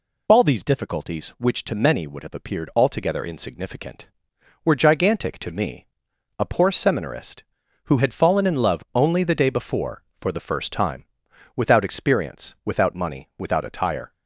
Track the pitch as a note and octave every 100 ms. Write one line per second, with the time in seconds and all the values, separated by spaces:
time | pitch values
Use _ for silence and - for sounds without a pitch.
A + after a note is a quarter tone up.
0 | _ _ - A3+ F3+ A#2 - C#3 - D#2+
1 | - E2 - - A#2+ - - G#2 C3+ C3
2 | D2+ C#2+ - D2 - F#2 D#2+ - C3+ -
3 | E2+ D2+ E2+ D#2+ - D#2+ F#2 - - -
4 | - _ _ _ _ _ E3+ C#3+ D3+ D#3
5 | F#3 A3 - - - E2 F2+ A#1+ _ _
6 | _ _ _ - - - F#3 - G3+ C#3
7 | D2 A#1 - - _ _ _ _ - C3+
8 | B2+ - E3 G3+ G3 D3 A2 E2+ - -
9 | D#3 F3 E3+ D#3 C3+ B2 - A2+ C2 -
10 | _ _ - D#2+ - D2 - - F#2 C2
11 | _ _ _ _ - - A#2 A#2 F#2+ -
12 | - B2 D2+ - - _ - G2+ F#2 F2+
13 | E2+ C2+ - - F#2 E2 - - F2+ C#2+
14 | A1+ _